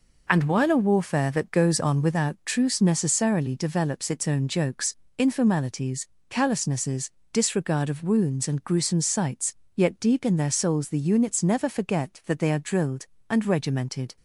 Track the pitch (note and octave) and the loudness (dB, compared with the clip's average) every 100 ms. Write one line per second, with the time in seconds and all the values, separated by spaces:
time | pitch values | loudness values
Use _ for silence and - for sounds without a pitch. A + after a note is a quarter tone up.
0 | _ _ - F3 D3 F#3 D4+ D4+ G3+ G3+ | _ _ 0 2 4 2 4 2 4 2
1 | F3+ D3+ C#3 D3+ - F3 E3+ D#3+ D3+ C#3+ | 2 0 0 -2 0 2 2 2 0 2
2 | D#3 E3 D3 - - - B3+ - F#3 E3 | 0 0 -2 -4 -6 -2 0 2 2 2
3 | D#3+ - A3+ G3 C3 B2+ E3 F3 D#3 C3+ | 0 0 0 0 -2 -4 -2 -2 -2 -4
4 | - D#3 E3 C#3+ C3+ F3 C#3+ - - - | -6 -4 0 0 0 0 -2 -2 -6 -8
5 | - - C4 B3 A3+ F3 C3 - C3 C3 | -18 0 0 4 2 2 -2 -4 -6 -6
6 | - _ _ A#3 C4+ G#3+ - C3+ C#3+ C3 | -10 _ _ -2 0 0 -2 -2 -2 -4
7 | - _ _ A3+ A3+ G3+ E3+ D3+ C#3+ D3 | -6 _ _ -2 0 -2 -2 -2 -2 -4
8 | E3+ A3 D#3+ C3+ C#3 C#3+ - F3 - E3+ | 0 2 2 -2 -2 -4 0 0 2 0
9 | D#3 - D#3 - - - - - F3 - | 0 0 -2 -2 -8 -8 -10 0 0 2
10 | A3 C4 B3 E3+ D3 - F3+ D#3 C#3+ D3+ | 0 2 2 0 0 0 0 0 -2 -2
11 | D3 A3 A#3+ - F3 A#3+ C#4+ - F#3+ F3+ | 2 2 2 0 0 2 -2 -4 -2 -2
12 | C3 - - D#3 D#3+ D3+ - F#3+ D3 C3 | -4 -10 -6 -2 0 0 0 0 0 -4
13 | - - _ A3+ G#3 E3+ C#3+ C3+ B2+ - | -10 -20 _ 0 2 0 0 -2 -4 -6
14 | B2+ - | -8 -8